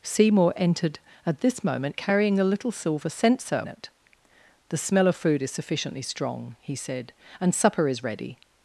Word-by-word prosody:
Seymour 210 Hz, -5 st, +5 dB
entered 170 Hz, -4 st, 0 dB, 0.3 s
at 165 Hz, -4 st, -2 dB
this 255 Hz, -2 st, +1 dB
moment 140 Hz, -7 st, -2 dB
carrying 200 Hz, 0 st, +2 dB
a 190 Hz, -, +4 dB
little 205 Hz, +6 st, 0 dB
silver 165 Hz, -6 st, -3 dB
censer 230 Hz, -, +1 dB
it. -, -, -14 dB, 0.8 s
"The -, -, -3 dB
smell 190 Hz, -2 st, +3 dB
of 175 Hz, -, +2 dB
food 150 Hz, -4 st, +1 dB
is 135 Hz, -, -3 dB
sufficiently 150 Hz, -3 st, -5 dB
strong," 60 Hz, -, -6 dB
he 140 Hz, -, -8 dB
said. 125 Hz, -2 st, -7 dB, 0.3 s
"And 180 Hz, -1 st, +3 dB
supper 185 Hz, -6 st, +3 dB
is 130 Hz, -2 st, -4 dB
ready. 110 Hz, -5 st, -7 dB
170 Hz, 165 wpm, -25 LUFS, 140-200 Hz, 0.8 s, Seymour